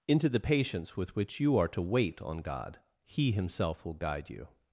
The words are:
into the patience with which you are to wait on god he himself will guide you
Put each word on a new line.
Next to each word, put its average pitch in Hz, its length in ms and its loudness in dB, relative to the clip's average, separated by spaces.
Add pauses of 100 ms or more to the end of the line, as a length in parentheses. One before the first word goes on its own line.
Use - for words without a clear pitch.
into 151 220 4
the 117 100 2
patience 131 600 0
with 92 180 -4
which - 260 -2
you 143 180 4
are 85 100 4
to - 120 -4
wait 92 400 0
on 80 180 -6
god 69 400 -8 (240)
he 135 300 0
himself 90 520 -2
will 82 100 -6
guide 76 340 -6
you 55 200 -14 (240)